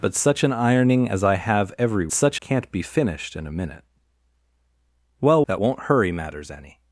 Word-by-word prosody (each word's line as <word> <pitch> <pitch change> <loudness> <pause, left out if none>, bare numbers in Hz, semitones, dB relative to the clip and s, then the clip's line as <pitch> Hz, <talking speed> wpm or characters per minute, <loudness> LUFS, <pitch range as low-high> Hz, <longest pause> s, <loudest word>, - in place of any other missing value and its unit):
"But - - -2
such 145 +1 +2
an 145 - +3
ironing 125 0 +3
as 95 +1 -3
I 100 0 +4
have 100 0 -1
every 110 -8 -1
such 145 0 +2
can't 130 -2 -4
be 95 - -5
finished - - -3
in 80 - -11
a 75 - -11
minute." 85 -2 -9 1.4
"Well; 150 +2 +5
that 135 - -4
won't 120 +6 -1
hurry 135 -11 +2
matters 75 -3 -9
any." 70 -2 -20
105 Hz, 180 wpm, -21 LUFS, 85-130 Hz, 1.4 s, Well